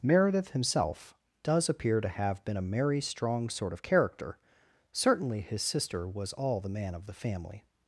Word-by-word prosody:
Meredith 190 +6 +5
himself 125 -1 0 0.3
does 165 +2 +3
appear 115 -8 +2
to 105 - -2
have 100 +1 -2
been 105 -1 -3
a - - -3
merry 135 +10 +1
strong 120 -3 -2
sort 105 -5 -3
of 85 - -11
character. - - +2 0.5
Certainly 135 - +3
his 105 +4 -5
sister 90 - 0
was 100 +1 -6
all 130 -6 -1
the 95 - -7
man 100 -2 -5
of 85 +2 -12
the 105 - -12
family. 105 -1 -7
110 Hz, 175 wpm, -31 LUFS, 100-135 Hz, 0.5 s, Meredith